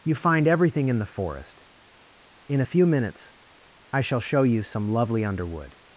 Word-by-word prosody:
You 160 0 0
find 160 -1 +3
everything 165 -5 +3
in 125 - +1
the 105 - -3
forest. 85 -9 -9 0.8
In 140 -2 +1
a - - +2
few 175 +7 +3
minutes 135 - -1 0.6
I 135 - +1
shall 130 -1 -1
show 135 +3 +1
you 115 -4 +2
some 105 +1 -4
lovely 115 -1 0
underwood.' 85 -8 -7
120 Hz, 170 wpm, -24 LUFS, 105-150 Hz, 0.8 s, find